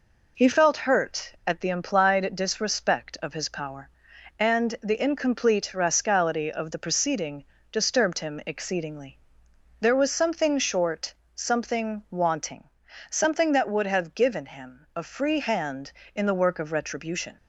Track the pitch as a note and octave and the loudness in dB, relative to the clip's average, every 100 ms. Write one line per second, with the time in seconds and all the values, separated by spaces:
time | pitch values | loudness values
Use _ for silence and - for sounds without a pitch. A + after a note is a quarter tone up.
0 | _ _ _ - B3 D#4 D#4 - - A#3+ | _ _ _ 4 4 6 4 4 2 2
1 | B2+ - - - - E3+ F#3 F3+ - G3 | 2 -6 -10 -6 -4 -2 -2 -4 0 4
2 | F#3+ G3 F#3+ F3+ F#3 - G#3+ - - C3+ | 4 4 0 -4 -4 -2 -4 -2 0 0
3 | - - D#3 D#3+ D3 - C#3+ C#3 C#3 _ | -2 -10 -8 -6 -8 -8 -10 -10 -16 _
4 | _ - - - A3 A#3 A#3 A3+ G3+ A3 | _ -20 -20 0 2 2 0 -2 -2 0
5 | C4+ C#4+ B3+ A#3+ A#3+ G#3+ - F#3 E3+ E3+ | 0 0 0 2 4 2 0 0 2 2
6 | - G3 E3 D#3+ D3+ - D#3+ D#3+ E3+ - | 2 4 4 0 -4 -4 -6 -6 -4 -2
7 | C#4 B3+ D#3 C#3+ - _ _ A3 G#3+ B3+ | 0 -2 -4 -8 -16 _ _ -2 2 2
8 | G3+ - D#3 D3 - D3+ - F3+ D#3 D3+ | 2 0 -6 -8 -10 -10 -4 -4 -4 -10
9 | C3+ - _ _ _ _ _ - A3 C4+ | -14 -20 _ _ _ _ _ 0 2 4
10 | C#4 - E4 D#4+ D#4 C#4+ - F#3 E3+ D#3 | 2 2 0 2 0 2 0 0 0 -2
11 | - _ _ - - A#3+ A3+ A#3 A3 G#3+ | -10 _ _ -12 -2 -2 0 -4 -2 -8
12 | - F3+ E3+ D#3+ - C3+ - _ _ - | -8 0 2 2 -6 -12 -20 _ _ -20
13 | - - D#4 D#4 D#4+ C#4 G#3+ G#3 G3 G3 | -10 0 0 2 2 2 2 0 2 0
14 | E3 - B3+ F#3 C3+ C#3 B2+ B2+ _ E3+ | -2 0 2 0 -10 -14 -16 -18 _ -10
15 | D#3+ - F3+ D#4 A#3 G#3+ D3+ C3+ C#3 - | -10 -4 0 0 0 -2 -2 -4 -10 -16
16 | - - G3+ F#3 F3+ F3 D3+ D#3 D3 C#3+ | -12 -2 0 2 2 0 -4 -4 -4 -10
17 | D#3+ F3 - - | -6 -6 -8 -14